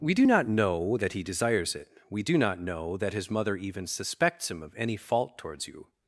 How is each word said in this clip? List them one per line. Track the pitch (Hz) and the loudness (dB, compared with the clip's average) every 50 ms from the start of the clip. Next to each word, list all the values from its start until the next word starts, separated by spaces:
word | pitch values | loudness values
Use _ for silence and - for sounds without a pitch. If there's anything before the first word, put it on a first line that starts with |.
"We | 151 151 185 | 0 2 4
do | 208 269 | 6 6
not | 262 240 196 135 | 8 8 6 4
know | 110 107 110 107 95 87 82 85 98 120 | 4 4 4 4 4 2 0 0 0 0
that | 113 101 90 | 0 0 -2
he | - 101 87 | -2 -4 -6
desires | 90 92 - 113 117 117 101 85 - - | -4 -2 0 2 2 2 2 0 -2 -6
it. | - 71 _ _ - _ _ | -8 -10 _ _ -20 _ _
We | - 104 104 | -6 -4 0
do | 143 175 | 2 4
not | 156 123 101 92 | 4 4 2 0
know | 87 87 90 87 80 82 82 90 | -2 -6 -6 -6 -4 -4 -6 -4
that | 95 107 98 90 | -2 -4 -4 -4
his | 107 92 - | -4 -6 -2
mother | 107 110 107 104 101 | -2 0 0 0 -2
even | 90 95 98 92 98 92 | -2 -6 -8 -8 -8 -8
suspects | 82 - - 95 - - _ 165 170 - - - - | -8 -8 -6 -6 -8 0 _ 0 0 0 -2 -8 -8
him | 95 80 78 | -8 -8 -10
of | 76 - | -12 -8
any | 104 117 117 110 | -4 -4 -4 -4
fault | 101 - - 120 117 127 - - | -6 -2 0 0 0 0 -2 -8
towards | - - 82 76 69 - | -14 -12 -12 -10 -10 -12
you. | - - 76 - _ _ _ _ | -12 -12 -18 -20 _ _ _ _